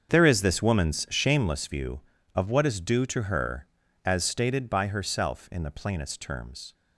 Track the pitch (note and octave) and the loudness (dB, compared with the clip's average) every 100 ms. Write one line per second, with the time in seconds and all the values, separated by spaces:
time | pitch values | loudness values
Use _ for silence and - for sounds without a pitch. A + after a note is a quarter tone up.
0 | _ D#3+ E3 A2 G2 - G#2+ A2 E2 D2 | _ 6 8 6 2 2 2 4 2 -2
1 | - - C3 D3 G2 D2 - D2 B1+ B1+ | -4 0 2 2 0 -2 -6 -6 -6 -8
2 | _ _ _ F#2+ F#2+ B2+ D3+ G2+ E2+ A#2+ | _ _ _ -4 0 2 2 -2 0 0
3 | C3 B2+ G2+ E2+ A#1+ B1 - _ _ _ | 0 -4 -2 -2 -2 -6 -14 _ _ _
4 | - F#2 - - B2 C3+ A#2+ G2 G2+ G#2 | -2 0 0 -2 -2 -2 -2 -2 -2 -4
5 | F#2+ - E2+ B1 - F2+ D2+ - G#2 F2+ | -4 -2 -4 -4 -10 -6 -6 -6 -6 -6
6 | C2+ - - C2 A#1 B1+ - _ _ | -6 -10 -8 -8 -8 -14 -18 _ _